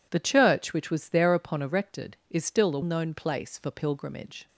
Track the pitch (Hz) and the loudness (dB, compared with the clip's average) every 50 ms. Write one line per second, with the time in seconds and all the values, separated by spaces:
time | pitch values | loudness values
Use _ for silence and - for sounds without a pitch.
0 | _ _ - 165 - - - 277 262 202 143 - - - - 160 - - 165 151 | _ _ -4 -2 -2 4 6 6 6 6 6 2 -2 -4 -4 -4 -2 -2 -4 -4
1 | - - - 165 170 175 175 170 - - 160 147 139 131 160 196 202 _ - 135 | -4 0 2 4 4 4 2 2 0 -4 -6 -6 -4 -2 -2 -4 -4 _ -12 -12
2 | - - - _ _ _ - 165 - - _ 226 214 180 143 139 156 170 170 165 | -12 -12 -16 _ _ _ -6 -4 -4 0 _ 2 2 2 0 -2 -2 -2 -2 -2
3 | 165 165 156 - - 165 143 - - - - - - 139 - - - 147 143 143 | -4 -4 -6 -6 -4 -4 -4 -4 -6 -10 -16 -10 -10 -10 -8 -4 -4 -4 -4 -4
4 | - 139 135 - - - - - - _ _ | -6 -12 -12 -12 -14 -14 -16 -20 -20 _ _